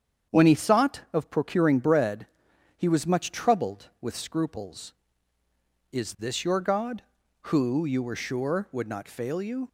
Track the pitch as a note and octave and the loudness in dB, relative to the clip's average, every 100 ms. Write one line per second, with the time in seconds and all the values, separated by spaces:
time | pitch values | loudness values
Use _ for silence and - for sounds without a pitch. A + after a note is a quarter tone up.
0 | _ _ _ D#3+ D#3+ D3 - A3 C#4 - | _ _ _ 6 8 6 4 4 4 -2
1 | - E3 - D#3 C#3+ F#3 E3 C3 C#3+ D#3+ | -6 -6 -2 -4 0 2 4 4 4 4
2 | A2 G#2 - _ _ _ _ _ F3 D#3+ | 2 -4 -14 _ _ _ _ _ 0 0
3 | D#3+ F3+ - - - G#3+ G#2 G2+ - _ | 0 -2 -2 -2 2 2 0 -8 -20 _
4 | A#2+ - - D#3+ D#3+ A2+ G2 - - _ | -8 -8 -8 -4 -4 -6 -14 -16 -20 _
5 | _ _ _ _ _ _ _ _ _ C3 | _ _ _ _ _ _ _ _ _ -8
6 | G#2+ - A2+ - F3 F#3 F#3 G3 A#3+ A3+ | -8 -8 -6 -4 -2 -2 0 -2 -2 -10
7 | _ _ _ _ - D#3 A#2+ C3+ D#3+ B2+ | _ _ _ _ 0 0 2 0 0 -2
8 | A#2+ A2+ - B2+ C3+ F3+ G3+ B2 A2 G#2 | -2 -8 -6 -4 -2 -4 -4 -6 -6 -6
9 | - - A#2+ E3+ G#3 B3+ B3+ | -10 -8 -6 -4 -6 -8 -8